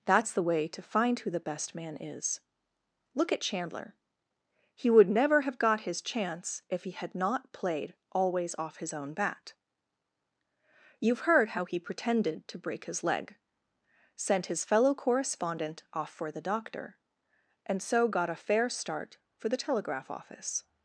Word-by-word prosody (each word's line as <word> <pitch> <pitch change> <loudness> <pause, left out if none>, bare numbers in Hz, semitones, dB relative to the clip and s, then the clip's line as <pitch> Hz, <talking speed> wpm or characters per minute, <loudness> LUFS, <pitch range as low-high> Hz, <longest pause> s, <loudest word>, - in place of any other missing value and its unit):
"That's 210 +4 +5
the 195 - +2
way 165 -2 +2
to 180 - -11
find 235 +5 +2
who 220 - -4
the 175 -2 -2
best 155 0 -5
man 165 -3 -8
is. 150 - -3 0.7
Look 335 +4 +1
at - - +1
Chandler. 175 -5 -4 0.8
He 245 - 0
would 215 -4 +11
never 290 +8 +6
have 275 -2 -3
got 220 -1 +4
his 175 -1 -4
chance 180 -7 -4
if 180 -1 -3
he 190 - -6
had 180 +1 -9
not 185 +1 -1
played 175 -1 -4 0.2
always 180 -2 +1
off 160 0 -6
his 165 -1 -6
own 145 0 -7
bat. 205 +5 -3 1.5
You've 235 +2 +3
heard 315 -10 +6
how 180 -5 -2
he 175 0 -4
pretended 205 -2 -1
to - - -10
break - - -7
his - - -5
leg, - - -1 0.8
sent 190 -3 +1
his 170 -3 -1
fellow 245 +6 +5
correspondent 170 - -1
off 155 -2 -4
for 160 -2 -7
the 155 - -8
doctor, 210 +6 -5 0.7
and 195 -2 -2
so 235 +3 +4
got 175 -5 0
a 165 - -4
fair 215 +8 +2
start 245 0 -5 0.2
for 220 - -2
the 255 +3 0
telegraph 240 - -2
office." - - -5
190 Hz, 165 wpm, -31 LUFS, 170-230 Hz, 1.5 s, would